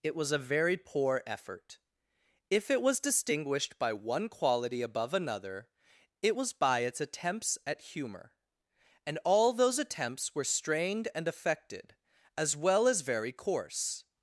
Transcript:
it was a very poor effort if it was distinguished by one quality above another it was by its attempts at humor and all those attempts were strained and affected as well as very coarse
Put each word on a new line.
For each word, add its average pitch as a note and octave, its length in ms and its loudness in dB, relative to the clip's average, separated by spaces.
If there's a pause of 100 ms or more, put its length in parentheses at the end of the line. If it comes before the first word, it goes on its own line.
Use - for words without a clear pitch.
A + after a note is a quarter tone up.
it D#3 120 -2
was D3+ 160 0
a D3+ 60 2
very D3+ 400 2
poor C3 500 0
effort G2 520 -10 (720)
if G#3 200 0
it C4 120 4
was C4 180 4
distinguished D3 800 0
by A#2 140 0
one A#2 360 -2
quality B2 520 0
above A2+ 320 -2
another G#2 560 -4 (520)
it A3 140 2
was B3 200 -2
by C3 280 4
its B2 200 -2
attempts F3 560 -4 (100)
at D3+ 140 -6
humor A2 520 -10 (720)
and D3+ 200 -6
all A3 280 6
those B3 260 4
attempts C#3 540 -4
were C#3 120 -2
strained F3+ 680 -2
and D#3+ 140 -4
affected - 680 -4 (420)
as D3+ 180 0
well F#3 320 4
as A#3 140 2
very A#2+ 320 -2
coarse - 720 -4 (180)